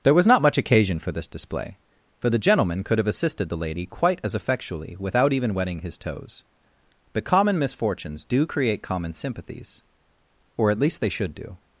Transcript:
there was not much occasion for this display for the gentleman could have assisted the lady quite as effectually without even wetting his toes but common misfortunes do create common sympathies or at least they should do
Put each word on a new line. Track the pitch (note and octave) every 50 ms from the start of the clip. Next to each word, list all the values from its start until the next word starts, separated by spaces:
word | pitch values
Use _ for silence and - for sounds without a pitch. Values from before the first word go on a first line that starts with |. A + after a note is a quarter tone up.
| _
there | C#3 D3+
was | F3 F3+
not | G#3+ B3 A#3
much | - D3 -
occasion | - - - B2+ A2 G#2+ F#2+ F2
for | D#2+ - F2+
this | D#2 E2 D#2+
display | - - - - _ E2 C#2 - - - _ _ _ _ _ _ _ _
for | _ - A#2+
the | A2 A2+
gentleman | - F#3 G#3 E3+ A2 F2 E2+ F#2 G2
could | - A2+
have | G#2+ G2
assisted | G#2 - - - D#3+ - - F#2+ D#2
the | F2 D#2+ E2
lady | D#2+ D#2 F2 F2+
quite | - - - - F3+ F#3 - -
as | G2+ G#2
effectually | G2+ - - C3 B2 - - F2+ D#2 D#2 - F#2
without | F2+ F#2+ F#2+ - A#2+ C3 D3
even | C#3 C3+ B2 A2+ G2
wetting | F#2 F#2 F#2 F2+ E2
his | E2 F2 - -
toes | - D#2 D2 - - - - - _ _ _ _ _ _ _ _ _ _ _ _ _ _ _
but | A2 -
common | - F3+ F#3 G3+ G#3 G3 E3
misfortunes | C#3+ C3 - - - G#2+ F#2+ - - D#2 D2+ D2+ -
do | _ B2 C3 D#3
create | D#3+ - D3 C3+ A#2 G#2+ -
common | - - F#2+ F2+ E2+ E2 E2+
sympathies | - - C#3 A#2+ - - - D#2+ - - - - - _ _ _ _ _ _ _ _ _ _ _ _ _ _ _
or | - A2+ G#2
at | G#2 G#2
least | C3+ D#3+ - -
they | - G2+
should | - - G#2+ E2+ D#2+
do | - - - F#2+ - _ _ _ _